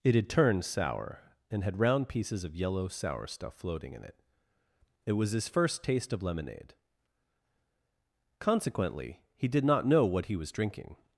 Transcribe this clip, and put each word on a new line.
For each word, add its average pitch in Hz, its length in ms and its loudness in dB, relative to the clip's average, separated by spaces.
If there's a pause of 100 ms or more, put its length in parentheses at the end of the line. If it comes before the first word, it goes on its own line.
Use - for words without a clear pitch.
It 123 120 6
had 113 140 4
turned 110 360 4
sour 58 540 -4 (320)
and 104 120 -2
had 95 160 -2
round 127 300 2
pieces 107 340 -4
of 82 120 -8
yellow, 92 320 -2
sour 73 400 -6
stuff - 260 -10
floating 73 420 -8
in 53 100 -14
it; - 140 -18 (880)
it 110 80 0
was 104 200 2
his 113 160 -2
first 170 340 0
taste 127 300 -2
of 95 100 -4
lemonade, 80 520 -6 (1600)
consequently 95 840 -2 (100)
he 127 140 0
did 135 160 2
not 143 200 4
know 143 200 6
what 92 220 0
he 101 100 -2
was 78 160 -6
drinking. - 420 -4 (240)